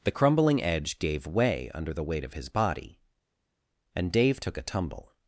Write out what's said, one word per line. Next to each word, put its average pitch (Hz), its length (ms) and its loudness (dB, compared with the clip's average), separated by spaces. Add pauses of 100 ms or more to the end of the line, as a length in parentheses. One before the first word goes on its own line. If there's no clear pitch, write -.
The 101 80 2
crumbling 147 520 4
edge 80 340 -2
gave 76 300 -2
way 82 480 0
under 78 180 -4
the 80 100 -4
weight 76 200 -2
of 64 100 -12
his 69 160 -10
body, - 520 -2 (960)
and 87 180 -2
Dave 131 280 4
took - 180 -6
a - 60 -8
tumble. - 500 -6 (140)